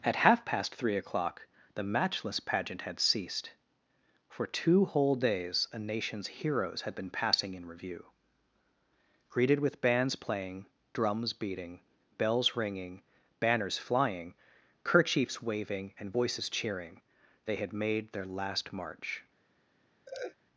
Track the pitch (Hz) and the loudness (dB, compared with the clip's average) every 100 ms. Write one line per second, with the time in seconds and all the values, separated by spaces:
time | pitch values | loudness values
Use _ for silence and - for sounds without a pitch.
0 | 123 110 175 233 - 107 - - 120 101 | 0 6 8 6 2 -2 -2 -2 0 0
1 | - 98 85 - - _ - - 101 110 | 0 0 0 -4 -20 _ -12 -6 0 0
2 | 185 - 104 - - 98 87 92 98 87 | 0 -2 -4 -6 -2 -2 -2 -6 -8 -2
3 | - 110 87 - - - _ _ _ _ | 0 0 -2 -8 -10 -20 _ _ _ _
4 | _ _ _ - 117 - 165 185 196 147 | _ _ _ -6 -4 0 4 6 6 4
5 | 139 131 120 95 90 90 - 113 104 113 | 2 4 2 2 -2 -2 -2 -4 -4 -4
6 | - 110 95 - 156 135 92 85 - 104 | -4 -6 -10 -4 -2 0 -2 -4 -6 -6
7 | 92 - 110 - 101 92 87 82 92 87 | -6 -2 0 0 -2 -8 -12 -10 -8 -8
8 | - _ _ _ _ _ _ _ _ _ | -12 _ _ _ _ _ _ _ _ _
9 | _ _ _ 127 127 143 143 - 123 123 | _ _ _ 2 4 4 2 2 2 4
10 | 131 - - 101 95 95 95 _ _ - | 2 -2 -4 -4 -4 -10 -14 _ _ 0
11 | 107 107 117 - 104 92 87 90 _ _ | 0 0 -4 -4 -6 -4 -8 -14 _ _
12 | _ - 110 120 123 120 107 95 92 90 | _ 0 2 4 2 0 -2 -2 -8 -12
13 | _ _ _ _ 117 117 95 - - 123 | _ _ _ _ 2 4 2 -4 0 2
14 | 135 90 85 - - - _ _ - 175 | 4 0 -10 -16 -20 -20 _ _ 4 6
15 | - 151 123 - 113 107 101 98 98 - | 6 2 2 -2 -4 -4 -4 -6 -6 -10
16 | 101 117 120 - 107 - 113 92 82 95 | -2 0 0 -2 -4 -2 -2 -4 -8 -16
17 | _ _ _ _ - 98 101 104 107 110 | _ _ _ _ -4 -2 -2 -2 0 0
18 | 110 101 95 95 98 98 - 98 82 87 | -2 -8 -6 -4 -2 -4 -6 -8 -8 -8
19 | - - - _ _ _ _ _ _ _ | -10 -10 -12 _ _ _ _ _ _ _
20 | - - 359 _ _ | -14 -10 -10 _ _